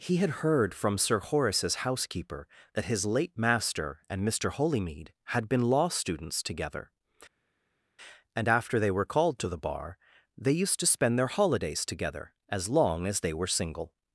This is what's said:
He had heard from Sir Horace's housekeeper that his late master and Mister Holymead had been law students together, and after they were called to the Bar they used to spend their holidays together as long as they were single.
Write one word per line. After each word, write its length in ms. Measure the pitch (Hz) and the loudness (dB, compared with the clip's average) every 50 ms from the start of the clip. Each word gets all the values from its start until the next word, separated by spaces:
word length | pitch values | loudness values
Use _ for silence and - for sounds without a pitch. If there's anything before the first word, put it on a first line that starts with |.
He 160 | - - 180 | 0 0 2
had 240 | 175 202 170 127 - | 2 2 0 0 0
heard 340 | - 156 160 139 107 92 - | 2 2 4 4 4 2 0
from 220 | - - 107 101 | -2 0 0 0
Sir 240 | 98 - - 120 104 | 0 2 2 2 0
Horace's 640 | - - - 147 135 110 95 - - 87 - - - | 0 0 0 2 2 2 0 0 0 -2 -2 -2 -2
housekeeper 640 | 127 127 120 - - - 92 80 - 73 71 69 _ - - - _ _ | -2 -2 -2 -4 -6 -6 -8 -6 -6 -10 -12 -12 _ -20 -20 -20 _ _
that 120 | 107 107 | -6 -2
his 180 | - 120 98 92 | 0 -2 0 0
late 320 | 104 110 131 170 - _ | 0 0 0 0 -2 _
master 640 | 113 110 117 120 - - - - - 78 71 69 _ _ | -2 2 2 2 2 0 -2 -4 -4 -6 -6 -8 _ _
and 160 | _ 95 95 98 | _ -4 -2 -2
Mister 240 | 110 - - - | -2 -2 0 -2
Holymead 640 | 95 - - 143 170 151 110 92 85 73 78 80 - _ _ _ - - | -2 0 0 0 0 2 0 -2 -4 -6 -10 -16 -18 _ _ _ -4 -4
had 140 | 120 113 107 | -4 0 0
been 200 | 131 123 120 120 | 0 2 4 4
law 200 | 127 139 165 175 | 4 4 2 2
students 520 | - - - - 85 - 80 80 - - | 0 -4 -4 -4 -4 -6 -6 -6 -6 -6
together, 480 | - - 85 78 80 73 - - - _ _ _ _ _ _ _ - - _ _ _ _ _ _ _ _ _ _ _ _ _ - - - - - _ _ _ | -6 -6 -6 -6 -6 -6 -6 -10 -12 _ _ _ _ _ _ _ -20 -20 _ _ _ _ _ _ _ _ _ _ _ _ _ -20 -20 -20 -20 -20 _ _ _
and 100 | 113 110 | 0 2
after 320 | 117 113 120 - - - 113 | 4 4 4 2 2 2 2
they 120 | 107 101 | 4 4
were 140 | 92 98 98 | 2 2 0
called 320 | - - 151 165 170 135 - | 2 2 2 2 2 0 -2
to 100 | - 92 | -4 -4
the 80 | 87 | -4
Bar 400 | 80 - 76 71 73 73 80 85 _ _ _ - - _ _ _ | -4 -4 -4 -4 -4 -8 -10 -14 _ _ _ -20 -20 _ _ _
they 160 | - 107 135 147 | -2 0 0 2
used 260 | 170 196 190 - - | 2 2 0 0 0
to 80 | 180 | 2
spend 320 | - - _ 139 117 120 123 | 0 2 _ 2 2 4 2
their 80 | 131 | 2
holidays 580 | 127 - - 208 185 135 101 - 78 76 - - | 0 2 2 4 4 4 2 0 -2 -4 -4 -4
together 500 | - - 82 92 76 - 71 - - _ _ _ _ | -6 -4 -4 -4 -4 -4 -6 -14 -14 _ _ _ _
as 200 | - 98 85 98 | -4 -4 -2 2
long 360 | 127 165 147 95 80 85 87 | 4 4 4 4 2 0 -2
as 140 | 98 104 - | -2 -2 -2
they 140 | - 87 78 | -2 -2 -2
were 160 | 80 92 92 | -2 -2 0
single. 440 | - - 95 82 73 78 82 - _ _ _ _ | 0 -2 -2 -4 -4 -8 -10 -12 _ _ _ _